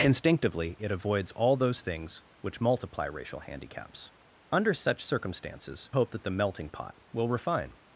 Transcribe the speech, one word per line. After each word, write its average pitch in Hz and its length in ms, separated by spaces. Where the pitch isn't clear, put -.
Instinctively 127 760
it 104 120
avoids 101 420
all 123 220
those 127 260
things 80 420
which - 180
multiply 117 460
racial 71 360
handicaps. - 720
Under 196 220
such - 320
circumstances - 880
hope 127 220
that 110 120
the 98 60
"melting 95 380
pot" - 260
will 117 160
refine. 120 420